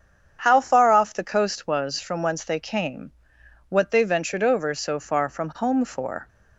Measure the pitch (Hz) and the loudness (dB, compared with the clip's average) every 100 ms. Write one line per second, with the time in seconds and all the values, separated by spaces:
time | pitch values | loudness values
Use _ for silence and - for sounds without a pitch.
0 | _ _ _ - 240 262 262 247 240 214 | _ _ _ -4 4 4 6 4 6 6
1 | 208 - 185 208 208 - - 147 139 139 | 2 -4 -2 0 0 -4 -4 -2 -2 -8
2 | - 175 165 160 - 160 - 214 165 - | -6 -2 -2 -2 -4 -6 -4 -4 -4 -8
3 | - _ _ _ - _ _ 190 196 226 | -16 _ _ _ -20 _ _ 0 2 0
4 | 214 170 165 190 233 233 151 147 - 147 | 2 0 -2 -2 0 2 -2 -4 -4 -6
5 | - 147 143 - 160 - 247 262 240 - | -2 -2 -2 -4 -8 -4 0 0 -2 -6
6 | 127 87 - _ _ | -8 -8 -14 _ _